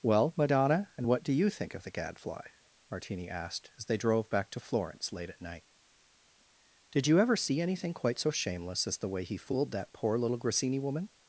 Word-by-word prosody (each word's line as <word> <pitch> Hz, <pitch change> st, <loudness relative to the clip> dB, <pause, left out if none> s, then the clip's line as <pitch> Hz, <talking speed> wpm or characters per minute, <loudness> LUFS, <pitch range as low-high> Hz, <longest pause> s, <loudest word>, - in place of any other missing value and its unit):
"Well, 110 Hz, +6 st, +5 dB
Madonna, 150 Hz, +4 st, +4 dB
and 120 Hz, -, -3 dB
what 125 Hz, +1 st, +3 dB
do 140 Hz, -, 0 dB
you 180 Hz, +10 st, +4 dB
think 205 Hz, -, -7 dB
of -, -, -10 dB
the -, -, -9 dB
Gadfly?" -, -, -8 dB, 0.4 s
Martini 90 Hz, -3 st, -7 dB
asked 85 Hz, -1 st, -6 dB
as 115 Hz, -, -9 dB
they 115 Hz, -2 st, +1 dB
drove 110 Hz, -1 st, +2 dB
back 100 Hz, -1 st, 0 dB
to -, -, -6 dB
Florence -, -, -3 dB
late 85 Hz, -1 st, -7 dB
at 95 Hz, -, -15 dB
night. 85 Hz, -2 st, -11 dB, 1.3 s
"Did 140 Hz, -1 st, +2 dB
you 160 Hz, +5 st, +8 dB
ever 235 Hz, +2 st, +6 dB
see 145 Hz, -6 st, +1 dB
anything 175 Hz, 0 st, -1 dB
quite 120 Hz, -7 st, -1 dB
so 155 Hz, -, +2 dB
shameless 90 Hz, -, -1 dB
as -, -, -1 dB
the 105 Hz, -, -4 dB
way 95 Hz, -1 st, -3 dB
he 100 Hz, +4 st, -6 dB
fooled 135 Hz, +8 st, -2 dB
that 100 Hz, -3 st, -5 dB
poor 110 Hz, 0 st, 0 dB
little 120 Hz, 0 st, 0 dB
Grassini 130 Hz, +3 st, +1 dB
woman?" 150 Hz, +9 st, -3 dB
120 Hz, 205 wpm, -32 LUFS, 100-150 Hz, 1.3 s, you